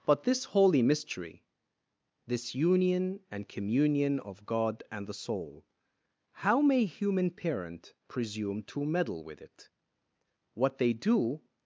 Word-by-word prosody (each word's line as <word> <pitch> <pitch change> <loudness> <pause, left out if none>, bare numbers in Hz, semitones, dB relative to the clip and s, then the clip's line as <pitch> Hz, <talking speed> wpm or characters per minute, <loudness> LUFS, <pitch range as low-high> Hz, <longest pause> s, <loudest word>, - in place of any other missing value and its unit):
But 145 -1 +4
this 255 +1 +1
holy 195 - +5
mystery, 130 - -1 0.8
this 120 0 -4
union 185 +5 +2
and 100 0 -8
communion 140 +6 +1
of 100 -1 -13
God 115 0 -1
and 105 -2 -6
the 105 - -7
soul, 100 - -7 0.7
how 260 - +2
may 270 -5 +5
human 190 0 0
parent 95 - -6
presume 105 -3 -4
to 145 +7 -6
meddle 155 - -1
with 80 -1 -14
it? - - -20 0.8
What 135 +3 0
they 120 -2 +3
do 155 - +1
140 Hz, 130 wpm, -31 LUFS, -, 0.8 s, holy